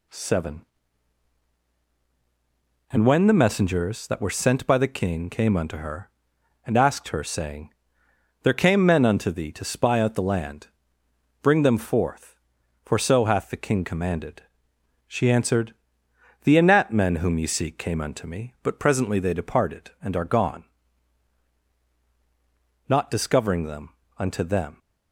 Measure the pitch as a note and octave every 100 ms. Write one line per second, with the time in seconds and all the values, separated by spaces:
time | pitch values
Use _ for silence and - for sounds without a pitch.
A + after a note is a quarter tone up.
0 | _ - - G2+ D#2+ D#2 _ _ _ _
1 | _ _ _ _ _ _ _ _ _ _
2 | _ _ _ _ _ _ _ _ _ A2+
3 | A2+ D3+ G3+ G#3 A2 - F#2+ F2+ F2 A#2
4 | - - F#2 - C3 B2 - C3 C3 -
5 | F#2+ E2 F2+ - A2+ F#2+ D#2+ D#2+ D#2 D2+
6 | G2+ _ _ _ _ _ - A2 C#3 -
7 | - D#2+ C#2+ - D#2 D2 D#2+ _ _ _
8 | _ _ _ _ C3 - F3 G3 F3+ E3
9 | A#2+ G2+ - E2+ D#2 - - - A#2+ A#2+
10 | A2 A2 F#2+ F#2+ D2 D2 - _ _ _
11 | _ _ _ _ C#3 D#3 C#3+ A2+ - A#2+
12 | D#2+ - - _ _ _ _ _ _ A2
13 | - C3 A2 G2+ - - - G#2 F2 D#2+
14 | F2+ E2 D2+ - _ _ _ _ _ _
15 | _ - B2 A#2+ - A#2 A#2 _ _ _
16 | _ _ _ _ - D#3 F3 G3+ - A2
17 | F#2 E2+ F2+ E2 D#2+ - D#2+ - - E2
18 | D2+ C#2 D#2+ F2 A#2+ _ - - C#3+ C3
19 | A2 G2+ F#2 E2 - B2+ F2+ - - _
20 | G2+ F2 E2+ A#2 F2 D2+ _ _ _ _
21 | _ _ _ _ _ _ _ _ _ _
22 | _ _ _ _ _ _ _ _ - C3+
23 | - A2 - C3 A2 F2 D#2 D2 D2 _
24 | _ - F#2+ - E2+ G2 D2+ - _ _
25 | _